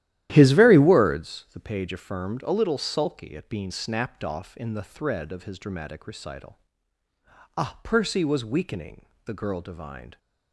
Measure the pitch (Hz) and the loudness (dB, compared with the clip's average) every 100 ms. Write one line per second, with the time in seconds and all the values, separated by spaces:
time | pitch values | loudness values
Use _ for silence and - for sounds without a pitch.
0 | _ _ _ 151 135 147 240 156 147 175 | _ _ _ 8 8 8 8 10 8 6
1 | 95 73 80 - _ - - 104 92 92 | 4 0 -8 -18 _ -18 -8 -6 -6 -10
2 | - 95 92 120 - 196 208 143 - - | -10 -8 -8 -8 -4 -2 -2 -4 -4 -4
3 | 151 - - 78 - 107 95 - - 110 | -4 -8 -16 -16 -10 -8 -6 -8 -6 -4
4 | 127 _ 90 78 - - 117 107 98 - | -6 _ -8 -8 -12 -12 -8 -8 -10 -8
5 | 147 98 76 92 107 92 104 90 78 80 | -6 -6 -8 -12 -12 -12 -10 -10 -10 -14
6 | - - - 69 - _ _ _ _ _ | -16 -14 -14 -14 -16 _ _ _ _ _
7 | _ _ _ _ _ - 165 - - 226 | _ _ _ _ _ -8 -8 -8 -2 0
8 | 202 196 156 147 113 143 180 95 76 - | 0 -2 0 -2 -2 -4 -4 -10 -12 -18
9 | _ _ - 104 104 92 90 82 76 67 | _ _ -14 -8 -6 -6 -8 -14 -14 -14
10 | 60 - _ _ _ | -18 -20 _ _ _